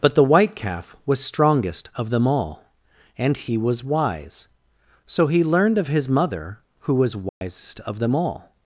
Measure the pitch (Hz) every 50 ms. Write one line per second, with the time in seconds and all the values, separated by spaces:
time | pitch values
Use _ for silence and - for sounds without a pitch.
0 | - 143 135 160 139 131 151 180 214 208 208 - - 101 90 87 90 - - _
1 | _ 139 139 131 - - - - 151 151 151 139 101 90 82 - - - _ -
2 | 117 110 120 117 120 127 143 135 95 76 76 - _ _ _ _ _ _ _ _
3 | _ _ _ - 120 139 143 - - - 117 110 110 120 123 117 123 135 147 156
4 | 151 117 87 78 71 76 - - - _ _ _ _ _ _ _ _ _ _ _
5 | _ - - - 165 143 160 175 165 156 165 180 196 220 226 208 175 131 147 156
6 | 135 127 131 139 170 160 107 82 78 87 104 - _ _ _ _ - - 139 127
7 | 131 120 - 104 92 98 _ _ 113 113 - - - - - - - - 104 107
8 | 117 117 127 151 180 143 85 - - _ _ _ _